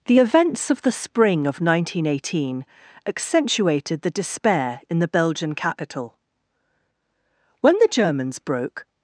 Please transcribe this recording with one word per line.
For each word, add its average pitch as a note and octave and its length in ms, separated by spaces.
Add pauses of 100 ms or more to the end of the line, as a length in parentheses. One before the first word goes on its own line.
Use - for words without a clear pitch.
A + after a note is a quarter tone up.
The B3 140
events D4 520
of C#4 100
the B3+ 140
spring F#3+ 520
of C#3+ 140
nineteen E3+ 460
eighteen C3+ 580 (420)
accentuated F#3 960
the F3+ 100
despair D#3 760
in E3 120
the E3+ 100
Belgian E3 440
capital. C#3+ 640 (1400)
When E4 200
the A4+ 100
Germans C#3 500
broke C3 460 (180)